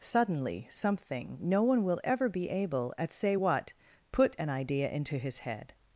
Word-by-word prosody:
Suddenly 160 - +2
something, 180 - -2
no 190 +4 +2
one 245 -1 +5
will 180 -2 +1
ever 255 0 +2
be 180 -5 -4
able 140 -11 -2
at 165 0 -3
say 200 -1 +3
what, 195 - +1 0.4
put 265 0 +4
an 155 -4 -2
idea 140 +1 -1
into 145 0 -2
his 130 -1 -3
head. 115 -4 -8
175 Hz, 170 wpm, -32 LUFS, 135-200 Hz, 0.4 s, one